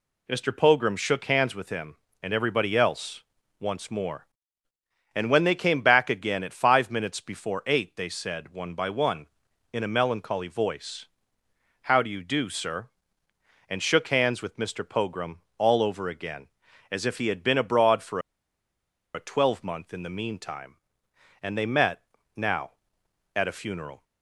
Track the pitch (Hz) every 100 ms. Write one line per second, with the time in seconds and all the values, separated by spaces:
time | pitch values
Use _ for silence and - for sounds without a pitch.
0 | _ _ - 127 - - 151 151 117 98
1 | - 139 - 135 127 101 - 92 76 -
2 | _ _ 92 110 117 107 104 110 110 76
3 | - - _ _ _ _ 101 95 - 107
4 | 92 71 _ _ _ _ _ _ _ _
5 | _ 107 113 143 170 175 175 151 123 123
6 | 127 107 104 98 90 - 123 131 120 117
7 | 104 - - 95 110 95 - 143 92 -
8 | 90 - 98 82 78 90 87 85 95 110
9 | 147 82 73 _ _ _ _ 120 107 117
10 | 127 110 - 98 90 117 107 73 - -
11 | - _ _ _ _ _ _ _ - 131
12 | 117 101 90 143 110 - 85 82 120 _
13 | _ _ _ _ _ _ _ 95 - 160
14 | - 135 123 120 101 - 110 - - 120
15 | 101 87 85 82 _ _ 110 117 107 98
16 | 92 80 85 73 67 _ _ - _ 98
17 | 120 - 117 95 101 135 104 117 113 110
18 | - 95 - _ _ _ _ _ _ _
19 | _ 82 - - 139 107 92 85 82 92
20 | 87 92 113 104 - 71 67 69 _ _
21 | _ _ _ _ 101 104 110 139 113 82
22 | _ _ _ - 107 87 67 _ _ _
23 | _ _ _ 101 92 - 110 90 73 65
24 | _ _